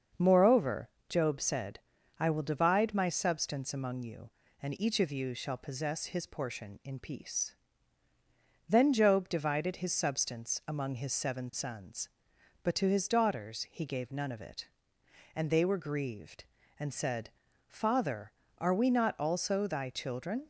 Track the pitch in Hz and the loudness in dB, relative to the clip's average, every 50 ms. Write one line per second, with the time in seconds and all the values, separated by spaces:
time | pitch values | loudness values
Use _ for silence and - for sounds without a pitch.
0 | _ _ _ - 175 185 185 180 185 220 254 233 151 131 104 - - - _ _ | _ _ _ 2 6 6 8 8 10 8 8 6 4 2 -2 -2 -6 -12 _ _
1 | _ _ - 175 156 156 139 - - - 156 127 101 98 - - _ _ _ _ | _ _ 0 2 2 2 2 0 -2 -2 -2 -2 -4 -6 -10 -14 _ _ _ _
2 | _ _ _ _ 156 165 156 156 147 143 151 139 165 170 185 202 220 214 202 202 | _ _ _ _ 0 0 0 0 -2 -2 0 2 4 4 6 4 2 2 2 0
3 | 185 175 - - - 185 165 156 - - 147 139 131 - - 135 131 127 127 127 | 0 0 -2 0 0 0 0 0 -4 -4 -4 -6 -4 -4 -4 -4 -4 -4 -4 -6
4 | 123 113 107 - 98 113 _ _ _ _ _ _ - 143 143 - 196 226 - - | -6 -8 -10 -12 -14 -18 _ _ _ _ _ _ -6 -6 -4 0 -2 0 2 2
5 | 190 139 143 135 131 131 123 - - - 131 - - - 131 127 156 147 156 - | 0 0 0 -4 -4 -4 -4 -6 -4 -6 -6 -6 -6 -8 -6 -4 -2 -2 -2 -4
6 | - - - 175 - - - - 139 120 - - 113 101 101 - _ 139 135 131 | -8 -4 -6 -6 -6 -6 -6 -6 -6 -6 -6 -8 -10 -12 -14 -12 _ -10 -10 -10
7 | - - 139 - - - - - - - - _ _ _ _ _ _ _ _ _ | -8 -10 -10 -10 -10 -8 -4 -4 -4 -6 -8 _ _ _ _ _ _ _ _ _
8 | _ _ _ _ _ _ _ _ _ _ _ _ _ - 180 226 277 294 262 220 | _ _ _ _ _ _ _ _ _ _ _ _ _ 4 6 6 6 6 6 6
9 | 214 208 196 196 185 - - 160 139 151 147 151 151 185 180 - 180 175 - - | 6 6 6 4 2 0 -4 -2 0 0 0 0 -2 -2 -4 -4 -4 -4 -2 0
10 | - 147 135 - - - 127 113 117 - - - _ - 151 147 135 135 135 113 | -2 0 0 0 -4 -4 -4 -8 -6 -6 -6 -6 _ -6 -4 -2 -2 -2 -4 -4
11 | 139 131 - - - 139 123 127 123 123 - - - 131 113 104 95 87 - - | -4 -4 -4 -2 -2 -2 -4 -4 -6 -6 -6 -6 -6 -6 -8 -8 -12 -14 -10 -10
12 | - - _ _ _ _ _ _ _ _ _ _ _ 175 170 - 196 190 196 202 | -10 -12 _ _ _ _ _ _ _ _ _ _ _ -2 0 2 2 2 2 2
13 | 185 - 240 233 226 214 160 120 104 110 110 - - - _ - 165 135 135 127 | 0 2 2 4 4 2 0 -2 -8 -8 -8 -10 -10 -10 _ -8 -6 -4 -4 -4
14 | 123 - 131 143 143 139 123 107 95 - - - - _ _ _ _ _ _ _ | -4 -4 -4 -4 -4 -4 -6 -8 -10 -12 -12 -14 -16 _ _ _ _ _ _ _
15 | _ _ - - - - _ 160 160 147 156 160 170 185 196 180 - 147 147 147 | _ _ -20 -20 -20 -10 _ -4 0 2 4 4 4 4 2 -2 -2 -4 -2 -2
16 | 139 127 110 101 78 - - - - _ _ _ _ _ _ _ 151 143 - - | -2 -4 -6 -8 -12 -16 -18 -20 -20 _ _ _ _ _ _ _ -6 -6 -4 -4
17 | - 135 120 117 110 - _ _ _ _ _ _ _ _ - - - 214 240 262 | -2 -2 -2 -2 -6 -8 _ _ _ _ _ _ _ _ -8 -2 0 2 2 2
18 | 208 151 117 104 101 - _ _ _ _ _ _ - 180 185 190 240 262 247 247 | 2 0 -2 -4 -8 -14 _ _ _ _ _ _ 0 2 2 4 4 4 4 4
19 | 226 220 - - 147 156 175 175 - - 202 196 208 190 160 139 135 131 - - | 2 2 0 0 0 0 0 -2 0 0 0 0 0 -2 -2 -4 -4 -6 -6 -6
20 | - 139 120 127 - 165 208 262 302 | -4 -4 -4 -4 -4 -4 -4 -4 -4